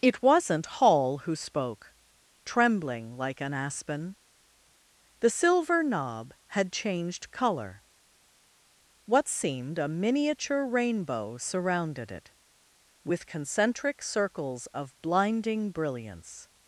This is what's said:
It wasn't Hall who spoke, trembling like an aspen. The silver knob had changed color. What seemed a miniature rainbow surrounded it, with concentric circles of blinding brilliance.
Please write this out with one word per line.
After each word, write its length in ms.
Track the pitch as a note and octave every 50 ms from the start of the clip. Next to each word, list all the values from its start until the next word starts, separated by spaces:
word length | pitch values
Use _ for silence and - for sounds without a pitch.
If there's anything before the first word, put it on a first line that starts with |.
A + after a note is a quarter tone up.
It 200 | - B3+ A#3+ -
wasn't 440 | A#3+ C4 D4 F4 - - E3+ D#3 E3
Hall 540 | - - - C4+ A3 E3 C#3+ C3 B2+ C#3 C3+
who 160 | - E3+ D#3+
spoke, 580 | D3+ - - - D3+ C3 B2 G#2+ _ - - _ _ _ _ _ _ _ _ _ _ _
trembling 720 | - - A#3+ A#3+ A#3+ A3+ G3 D#3+ C3+ B2 A#2 A2+ A2+ A#2+
like 220 | B2 C3 C3+ C3 -
an 140 | C#3+ C#3 C#3+
aspen. 640 | C3+ C3+ C#3+ - - - - D3 D3 D#3+ F#3 G3 _ _ _ _ _ _ _ _ _ _ _ _ _ _ _ _ _ _ _ _ _
The 100 | -
silver 560 | A#3 - - - F4 F4+ F4+ D#4+ F4 F4 E4+ D#4+
knob 500 | C#4+ A3 D#3+ C3+ B2 A2+ A2 A#2 C3+ - _ _ _
had 220 | - G3+ F#3+ F#3
changed 600 | - - - G#3+ F#3 F3 E3+ F3 F3+ - - - -
color. 500 | - C4 A#3 F#3 C3+ G#2+ F#2+ F#2+ G#2 _ _ _ _ _ _ _ _ _ _ _ _ _ _ _ _ _ _ _ _ _ _ _ _ _
What 200 | - A3 C#4 D#4
seemed 500 | - - - - D#3+ C3+ B2+ B2 C#3 E3
a 120 | E3 D3 D3
miniature 760 | D#3 E3+ F#3+ A3+ C4 D4 D4 D4+ D4+ - - - C#4 C#4 C#4
rainbow 720 | B3+ A#3 B3 A#3+ A#3+ A#3 G#3+ F3 C#3 B2+ A2+ G#2 G#2 A#2
surrounded 760 | A#2+ - - - F#3 F3+ F#3 F3+ F3 E3+ D#3 C#3+ B2+ A#2 G2
it, 200 | G2 E2 _ - _ _ _ _ _ _ _ _ _ _ _ _ _ _ _
with 240 | C#3+ D3 - -
concentric 760 | - - D#3 C#3+ - - - G#3 A#3+ A#3+ - - C#4 F#3+ -
circles 680 | - - - G#3+ G3+ F#3+ _ - D3 C3+ B2+ A#2+ -
of 280 | - - B2+ C#3+ C3+ _ _
blinding 680 | - D#3+ F3 F#3+ G3 G#3 A3+ A3+ G#3+ A3+ A3 A3 G#3+ G3+
brilliance. 800 | E3+ E3 D#3 D3 C3 A#2+ A2+ G#2+ F#2 E2+ - - - - - _ _ _ _